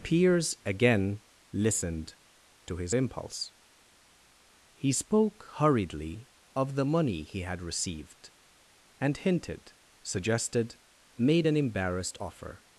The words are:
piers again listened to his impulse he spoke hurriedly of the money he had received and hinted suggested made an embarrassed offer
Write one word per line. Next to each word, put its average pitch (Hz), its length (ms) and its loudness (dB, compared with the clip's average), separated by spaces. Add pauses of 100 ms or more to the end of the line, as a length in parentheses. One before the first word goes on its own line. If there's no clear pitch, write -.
piers 175 600 4
again 104 540 4 (340)
listened 92 600 -2 (500)
to 87 120 -8
his 90 180 -2
impulse - 580 -4 (1200)
he 135 180 0
spoke - 640 0
hurriedly 95 720 0 (260)
of 135 200 -2
the 135 100 0
money 139 380 0
he 92 180 -8
had 90 200 -6
received 82 680 -8 (720)
and 135 160 0
hinted - 560 -2 (280)
suggested 113 760 -2 (400)
made 160 300 4
an 151 120 4
embarrassed 95 600 -2
offer 85 460 -12 (140)